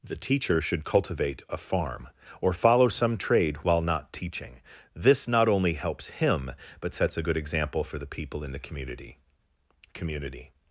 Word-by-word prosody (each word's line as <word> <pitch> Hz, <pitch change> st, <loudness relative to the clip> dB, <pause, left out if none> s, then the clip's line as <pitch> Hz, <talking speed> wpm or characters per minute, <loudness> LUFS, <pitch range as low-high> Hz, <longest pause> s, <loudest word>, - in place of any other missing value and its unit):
The -, -, -8 dB
teacher 130 Hz, -11 st, +1 dB
should 80 Hz, -2 st, -1 dB
cultivate 70 Hz, -3 st, -1 dB
a -, -, -6 dB
farm, -, -, -4 dB, 0.3 s
or 95 Hz, -, +2 dB
follow 115 Hz, +7 st, +6 dB
some 115 Hz, +1 st, +1 dB
trade 75 Hz, -5 st, +2 dB
while 85 Hz, -1 st, +3 dB
not 80 Hz, -2 st, -3 dB
teaching. 70 Hz, -7 st, -6 dB, 0.3 s
This 135 Hz, +1 st, +6 dB
not 115 Hz, -1 st, +4 dB
only 95 Hz, -4 st, +2 dB
helps 75 Hz, -, -3 dB
him, 65 Hz, -1 st, -1 dB, 0.3 s
but -, -, -6 dB
sets -, -, +2 dB
a 80 Hz, -, -2 dB
good 80 Hz, 0 st, -1 dB
example 75 Hz, -1 st, -2 dB
for -, -, -9 dB
the 70 Hz, -1 st, -9 dB
people 75 Hz, +1 st, -8 dB
in 70 Hz, -2 st, -8 dB
the 70 Hz, -, -8 dB
community 65 Hz, -5 st, -11 dB, 0.8 s
community. 75 Hz, -4 st, -8 dB
80 Hz, 170 wpm, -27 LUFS, 75-105 Hz, 0.8 s, follow